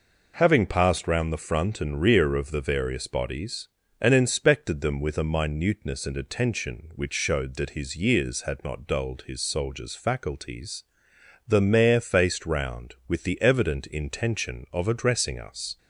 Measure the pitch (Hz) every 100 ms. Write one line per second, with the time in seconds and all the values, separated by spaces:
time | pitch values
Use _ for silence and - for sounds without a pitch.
0 | _ _ _ - 165 147 92 90 92 87
1 | - 82 80 80 - 80 92 110 76 73
2 | 92 107 73 69 69 76 69 69 64 64
3 | - 65 62 65 107 - - _ _ _
4 | 113 131 123 - 151 147 - 76 73 71
5 | 76 82 80 80 78 76 85 - - 67
6 | - 69 65 - 123 101 71 58 78 80
7 | 71 - - 73 67 65 71 78 67 71
8 | 107 110 64 62 - 69 - 62 - 73
9 | 65 64 - 65 - - 69 67 58 -
10 | 113 127 - 71 - 60 71 - _ _
11 | _ _ - _ - 104 101 113 117 120
12 | - 92 90 - 82 76 67 58 60 -
13 | - 85 92 90 113 131 80 69 - 76
14 | 73 - 117 110 - 60 - 87 95 117
15 | 123 120 - 62 55 - - -